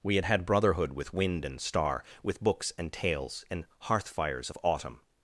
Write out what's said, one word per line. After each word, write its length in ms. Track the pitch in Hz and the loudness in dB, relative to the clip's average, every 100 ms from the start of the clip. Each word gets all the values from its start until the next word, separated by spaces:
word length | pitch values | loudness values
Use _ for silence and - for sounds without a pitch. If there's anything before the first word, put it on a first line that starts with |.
We 120 | 101 | 4
had 100 | 98 | 2
had 200 | 92 104 | 4 0
brotherhood 480 | 90 104 104 90 76 | 4 4 6 4 0
with 200 | 67 71 | -2 -4
wind 320 | 87 95 87 | 0 0 0
and 160 | 71 65 | -4 -6
star, 420 | - - 76 65 - - | -2 0 0 -2 -8 -6
with 180 | - - | -6 0
books 320 | 104 - - - | 0 2 -4 -6
and 140 | 82 | -8
tales, 540 | - 90 76 67 - - | -2 -2 -2 -4 -10 -8
and 140 | 87 - _ | -8 -8 _
hearth 280 | - 110 - | 0 0 0
fires 420 | - 76 64 - | -4 -2 -4 -8
of 100 | - | -2
autumn. 360 | 90 73 64 60 _ _ | 0 0 -4 -14 _ _